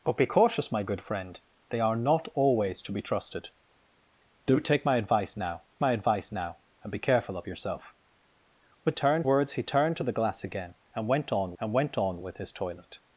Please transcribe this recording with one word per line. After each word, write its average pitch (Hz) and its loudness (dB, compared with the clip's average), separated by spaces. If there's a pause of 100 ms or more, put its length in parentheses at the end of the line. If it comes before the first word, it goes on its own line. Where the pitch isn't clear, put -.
But 135 0
be 135 4
cautious, 196 4
my 107 0
good 95 -4
friend. 92 -8 (300)
They 117 -2
are 113 2
not 139 2
always 113 2
to - -10
be 101 -2
trusted. - -4 (960)
Do 135 6
take 147 0
my 135 2
advice 104 0
now 87 -6 (180)
my 135 2
advice 107 0
now, 87 -6 (240)
and 104 -8
be 98 -6
careful 120 0
of 87 -8
yourself.' - -8 (880)
With - 0
turned 151 2
words 139 2
he 120 -2
turned 151 2
to 151 -4
the 127 0
glass 110 -2
again, 95 -8 (220)
and 110 -2
went 143 2
on 95 0
and 110 -2
went 139 0
on 95 -2
with 90 -8
his 98 -6
toilet. 87 -8 (180)